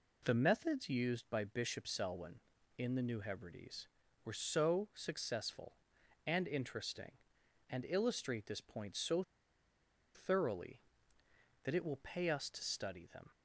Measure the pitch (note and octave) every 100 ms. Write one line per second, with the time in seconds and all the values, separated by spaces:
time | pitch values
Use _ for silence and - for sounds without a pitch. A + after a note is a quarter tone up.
0 | _ _ - A#2+ D3 A3 E4 C#4 - B2+
1 | B2 A#2+ - A2 G#2 B2 A#2 - - -
2 | F#2+ F2+ E2 - _ _ _ - B2 B2+
3 | B2 A2+ G#2 F#2+ F2 F#2 F2+ - - _
4 | _ _ - - - E3 D#3 F3 G#3+ -
5 | - D#3 - A2+ - - - _ _ _
6 | _ _ - F3 F3+ C#3+ B2 A#2 - -
7 | F#2+ - _ _ _ _ _ C3 - F#3
8 | A#3 - - A2+ - G#2 - A2+ G2+ -
9 | - E3+ F#3 _ _ _ _ _ _ _
10 | _ - - F#3+ C#3+ F#2 E2+ - _ _
11 | _ _ _ - _ _ - E3+ F3 C#3
12 | - F3+ F3 D3 - - - - G2+ F2
13 | F2 - - _